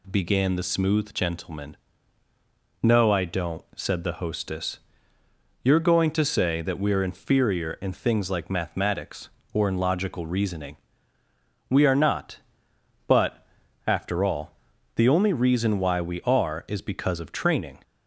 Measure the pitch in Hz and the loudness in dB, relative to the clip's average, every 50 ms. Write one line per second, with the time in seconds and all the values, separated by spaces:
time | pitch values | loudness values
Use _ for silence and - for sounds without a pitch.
0 | _ 92 92 101 90 - 101 98 95 92 92 90 87 - - - 95 95 101 107 | _ -2 -2 -2 0 2 2 2 2 2 0 -2 -2 -4 -2 -2 0 2 2 0
1 | 104 - - - 95 87 87 - - - 80 73 71 71 73 _ _ _ _ _ | -2 -4 -4 -4 -2 -2 -2 -6 -10 -12 -10 -10 -10 -12 -14 _ _ _ _ _
2 | _ _ _ _ _ _ _ _ _ _ _ _ _ _ _ _ - 113 120 120 | _ _ _ _ _ _ _ _ _ _ _ _ _ _ _ _ 2 4 6 6
3 | 117 107 104 98 95 85 - 98 87 85 82 80 - _ - - - - 95 85 | 6 4 4 2 0 -2 -2 -4 -4 -4 -6 -8 -12 _ -16 -8 -4 -2 -2 -2
4 | 85 87 82 - 90 82 80 - - - 80 80 - - - - _ _ _ _ | -2 -6 -4 -4 -6 -6 -6 -8 -8 -8 -8 -8 -8 -10 -12 -12 _ _ _ _
5 | _ _ _ _ _ _ _ _ _ _ _ _ _ 123 147 165 160 170 170 165 | _ _ _ _ _ _ _ _ _ _ _ _ _ 4 4 4 4 4 4 4
6 | 165 156 156 160 151 - - 110 92 85 82 82 80 90 87 76 98 104 101 95 | 4 2 0 0 -2 0 0 0 0 2 0 -2 -2 -4 -2 0 0 0 2 2
7 | 95 92 87 - - - 139 135 127 110 95 87 80 80 80 - 98 95 82 - | 0 -2 -4 -8 -2 0 2 2 2 2 0 0 -2 -4 -6 -6 -6 -8 -8 -2
8 | - 120 113 107 95 90 95 87 80 - 95 90 80 - _ 92 95 104 101 82 | -2 0 0 0 0 -2 -4 -4 -2 -2 -4 -4 -4 -4 _ -2 -2 0 -2 -4
9 | 76 _ - - - - _ _ _ _ - 107 104 98 95 92 92 92 92 87 | -8 _ -16 -18 -18 -20 _ _ _ _ -2 0 0 2 0 0 0 0 0 -2
10 | 95 92 - 90 82 80 87 98 101 95 90 78 73 69 73 _ _ _ _ _ | -4 -6 -6 -8 -6 -4 -2 -2 -2 -2 -4 -8 -10 -12 -14 _ _ _ _ _
11 | _ _ _ _ _ _ _ _ _ _ _ _ _ _ 127 139 147 139 131 139 | _ _ _ _ _ _ _ _ _ _ _ _ _ _ 2 4 4 4 4 4
12 | 156 147 92 73 - - - - _ _ _ _ _ _ _ _ _ _ _ _ | 2 0 0 -2 -6 -14 -20 -20 _ _ _ _ _ _ _ _ _ _ _ _
13 | _ - 135 120 98 - - - _ _ _ _ _ _ _ _ _ - 104 87 | _ 2 4 4 4 0 -4 -10 _ _ _ _ _ _ _ _ _ -2 -2 -2
14 | - - 87 87 98 98 82 73 76 - _ _ _ _ _ _ _ _ _ - | -2 -4 -2 0 0 0 0 -2 -6 -10 _ _ _ _ _ _ _ _ _ 2
15 | 113 120 143 180 208 214 170 117 123 127 127 117 113 110 107 98 92 92 90 90 | 4 4 4 4 2 2 2 2 2 2 2 2 2 0 0 2 0 0 0 0
16 | 87 85 87 85 - 123 131 127 92 78 76 82 - - 104 92 - - 90 - | -2 -4 -6 -4 0 0 2 2 0 -2 -4 -8 -6 -6 -8 -6 -4 -6 -8 -4
17 | - 95 87 82 82 80 - - - 175 170 117 82 71 65 - _ _ _ _ | -4 -4 -4 -4 -6 -10 -10 -4 -2 0 0 0 -4 -8 -14 -18 _ _ _ _
18 | _ | _